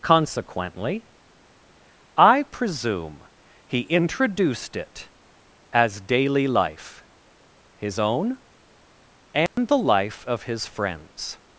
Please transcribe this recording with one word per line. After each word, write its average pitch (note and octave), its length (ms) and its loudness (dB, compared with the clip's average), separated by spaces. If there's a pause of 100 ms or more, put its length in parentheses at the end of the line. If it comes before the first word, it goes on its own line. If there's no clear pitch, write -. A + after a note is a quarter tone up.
Consequently, C3+ 1040 -2 (1120)
I A#3 260 8
presume G#2+ 800 -4 (400)
he B2 160 -2
introduced F3 920 0
it - 340 -10 (600)
as A2+ 280 2
daily C3+ 480 0
life F2+ 580 -2 (680)
his G#2 220 -6
own C#3 400 -2 (960)
and F3 340 0
the D4 100 4
life A2 480 0
of B2 160 -2
his A#2 240 -6
friends. - 760 -8 (180)